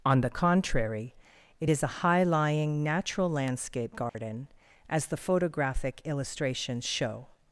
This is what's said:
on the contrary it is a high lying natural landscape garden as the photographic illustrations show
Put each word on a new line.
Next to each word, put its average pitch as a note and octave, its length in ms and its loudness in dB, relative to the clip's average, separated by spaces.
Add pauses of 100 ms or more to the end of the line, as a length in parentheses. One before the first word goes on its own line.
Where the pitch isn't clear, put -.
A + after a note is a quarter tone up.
on C3 160 6
the B2 80 0
contrary B2 840 2 (440)
it D#3 100 0
is D3+ 140 4
a - 200 -4
high F3+ 220 4
lying D3+ 580 2
natural E3+ 480 0
landscape C3 680 -2
garden A2+ 520 -6 (400)
as D#3 200 -2
the D#3 100 -4
photographic D3+ 880 -2
illustrations C3 800 -4
show A#2 400 -4 (260)